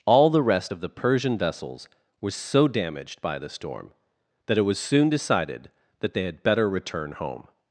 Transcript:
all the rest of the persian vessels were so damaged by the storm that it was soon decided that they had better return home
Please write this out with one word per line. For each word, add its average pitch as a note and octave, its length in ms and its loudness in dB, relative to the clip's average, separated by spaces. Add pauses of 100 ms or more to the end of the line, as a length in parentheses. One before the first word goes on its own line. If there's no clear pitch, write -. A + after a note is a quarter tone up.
all C#3 260 6
the D#3 100 4
rest G#2 320 2
of F2+ 80 -8
the E2+ 100 -8
persian B2 480 0
vessels D2+ 520 -6 (320)
were G2+ 100 -4
so C#3+ 380 2
damaged E2 520 -6
by D2+ 180 -6
the D2 100 -10
storm A1 440 -12 (520)
that G#2+ 120 2
it G#2 100 4
was G2+ 120 0
soon D3 300 4
decided E2 640 -2 (300)
that G#2+ 120 -4
they F#2+ 120 -2
had E2 180 -10
better G#2+ 260 2
return E2 440 -6
home C2 340 -10 (240)